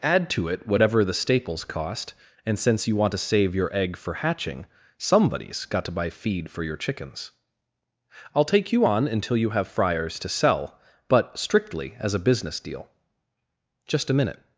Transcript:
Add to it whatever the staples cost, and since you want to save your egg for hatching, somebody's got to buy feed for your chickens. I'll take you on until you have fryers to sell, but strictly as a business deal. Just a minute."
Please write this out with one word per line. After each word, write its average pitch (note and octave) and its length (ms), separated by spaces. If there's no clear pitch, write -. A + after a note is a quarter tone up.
Add E3+ 280
to F2 160
it - 200
whatever G#2+ 380
the F2+ 80
staples B2 500
cost, - 500
and A2 120
since A2+ 300
you A2 80
want G#2 160
to G2+ 60
save G2 360
your F#2 220
egg F#2 200
for - 200
hatching, A2+ 500
somebody's D3+ 680
got F#2+ 200
to F2 60
buy E2+ 180
feed F2 400
for E2+ 140
your D#2 140
chickens. - 540
I'll D3+ 100
take G3+ 260
you A#3 140
on A#2 240
until A2+ 300
you A2+ 140
have G#2 180
fryers E2+ 520
to - 80
sell, D#2 500
but - 300
strictly E2 600
as G#2 160
a G2+ 40
business G2 420
deal. C2+ 280
Just - 240
a C3 40
minute." C3+ 260